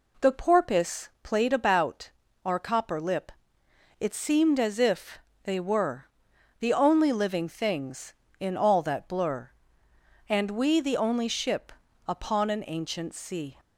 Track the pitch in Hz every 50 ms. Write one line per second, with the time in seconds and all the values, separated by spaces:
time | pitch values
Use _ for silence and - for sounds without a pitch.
0 | _ _ _ - - 269 262 - - 320 349 359 349 - 220 170 175 - - -
1 | - - _ _ _ - 226 214 233 254 269 247 - 214 190 175 160 123 - _
2 | - - _ _ _ _ _ _ _ 190 180 180 - - 233 226 226 - 170 156
3 | 156 180 185 156 - - - _ _ _ _ _ _ _ _ _ _ _ _ _
4 | - 202 - - - - 302 302 320 320 294 262 233 214 202 220 247 233 180 -
5 | - - - - _ _ _ _ _ 202 190 185 175 185 214 220 190 147 123 135
6 | - _ _ _ _ _ _ _ _ _ _ _ 226 233 - - 277 294 320 311
7 | 311 294 254 208 208 196 190 175 165 165 - - 226 214 185 147 135 131 127 -
8 | - - _ _ _ _ _ _ 190 190 185 - 202 214 202 175 147 156 143 117
9 | - _ 180 185 180 160 135 123 120 127 _ _ _ _ _ _ _ _ _ _
10 | _ _ _ _ _ - 214 202 208 202 208 220 262 294 320 330 269 277 254 -
11 | 220 226 240 240 233 226 - - - 254 208 - _ - - _ _ _ _ _
12 | _ - 180 _ - - 220 208 208 214 208 214 - - 160 165 160 - - 175
13 | 165 170 - - - - 190 170 151 139 135 - _ _ _